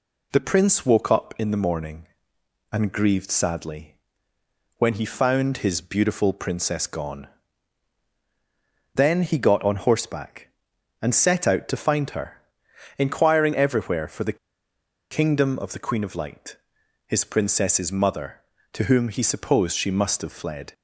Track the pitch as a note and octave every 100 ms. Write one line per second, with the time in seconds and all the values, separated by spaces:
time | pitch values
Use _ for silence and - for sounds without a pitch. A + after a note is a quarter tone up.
0 | _ _ _ B2 - F#3+ G3 - C3 A2+
1 | - A2 - - G#2+ G#2 F#2+ E2 D#2 D#2
2 | E2 _ _ _ _ _ _ G#2+ G#2+ G#2
3 | G#2 G2 - - F2+ E2 D#2+ D2+ D2 _
4 | _ _ _ _ _ _ _ _ A#2 G#2
5 | A2 - B2+ C3 C3+ C3 G#2 F2 - G2
6 | G#2 - G2+ F#2+ - F2 - E2+ - D#2+
7 | D2 C#2+ - _ _ _ _ _ _ _
8 | _ _ _ _ _ _ _ _ _ -
9 | C#3+ F3 F3 D3 A2 G2+ G2+ G2+ - A2+
10 | - D#2+ - - - _ _ _ _ _
11 | A#2 - F3+ F3+ - F#2+ - B2 - D3+
12 | C#3+ D#2 C#2 - _ _ _ - - -
13 | C#3 - D#3+ D#3+ D3+ D3+ C#3 A#2 - E2+
14 | D#2 - G#2 - _ _ _ _ _ _
15 | _ - D#3 C#3+ C3+ C3 G2 - - A2+
16 | G2+ F2 C#2+ - - - _ _ _ _
17 | _ G#2+ - A2 G2+ - F#2+ - F2 G2
18 | G2 E2 C#2 - _ _ _ - F2+ B2+
19 | A#2+ B2+ A#2 - - C3 E2+ - G2+ F#2+
20 | G2 - E2 - E2+ D2 C#2 _